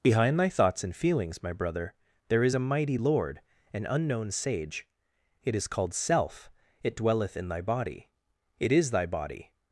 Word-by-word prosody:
Behind 125 +6 +6
thy 185 +1 +5
thoughts 95 - +3
and 90 -3 -6
feelings, 145 - 0
my 90 -1 -4
brother, 85 0 -4 0.4
there 115 +1 +5
is 125 +1 +4
a 130 - +2
mighty 140 0 +1
lord, 145 +5 +1 0.3
an 105 0 -4
unknown 130 -7 -1
sage 80 -4 -3 0.6
it - - -1
is - - -1
called - - -2
Self; - - 0 0.3
it - - -1
dwelleth 110 -3 +1
in 90 - -6
thy 85 0 -5
body, 115 +5 -3 0.5
it - - +1
is 165 -7 +5
thy 90 - +2
body. 85 - -7
115 Hz, 175 wpm, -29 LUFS, 90-135 Hz, 0.6 s, Behind